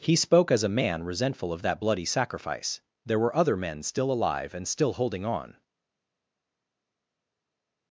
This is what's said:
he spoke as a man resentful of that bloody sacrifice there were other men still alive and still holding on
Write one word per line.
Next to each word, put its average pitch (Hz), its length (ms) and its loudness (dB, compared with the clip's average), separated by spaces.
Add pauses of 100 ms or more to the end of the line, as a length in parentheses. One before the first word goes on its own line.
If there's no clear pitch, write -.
he 165 120 4
spoke 175 340 6
as 113 140 4
a 101 120 0
man 87 280 0
resentful 90 500 -4
of 85 80 -6
that 90 180 -2
bloody 104 280 0
sacrifice - 760 -4 (260)
there 110 140 0
were 117 160 2
other 147 220 2
men 80 260 -6
still 135 300 -2
alive 76 400 -2
and 90 120 -8
still 131 280 0
holding 101 320 -4
on 73 320 -6 (2500)